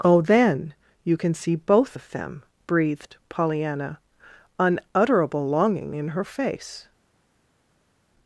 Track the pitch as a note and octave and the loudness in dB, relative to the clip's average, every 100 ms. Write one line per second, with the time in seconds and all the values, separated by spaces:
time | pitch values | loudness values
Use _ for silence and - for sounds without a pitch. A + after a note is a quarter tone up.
0 | F3+ F3 D#3+ A3 A#3+ C#3 D#3 - _ _ | 6 4 4 4 4 0 -6 -16 _ _
1 | F3 E3 F3 E3 - E3 - G3+ C4+ - | -2 0 0 -2 -2 -4 4 4 4 -6
2 | - - D2+ C#3+ _ _ - E3+ D#3 D3 | -12 -10 -10 -14 _ _ -2 0 0 -4
3 | - - _ - E3 D3+ D#3 C#3+ C#3 D3+ | -12 -20 _ -4 -2 -2 -4 -6 -8 -12
4 | _ _ - - _ - F3+ F3+ _ F#3 | _ _ -20 -20 _ -2 0 0 _ 0
5 | A#3 A3 D3+ D3 C#3 D3+ G#3+ F3 C#3+ D3 | 2 2 2 -2 -2 2 2 0 -6 -8
6 | D3+ D#3+ G3+ - B3 - - - - _ | -6 -6 -8 -6 -6 -6 -12 -20 -20 _
7 | _ _ _ _ _ _ _ _ _ _ | _ _ _ _ _ _ _ _ _ _
8 | _ _ | _ _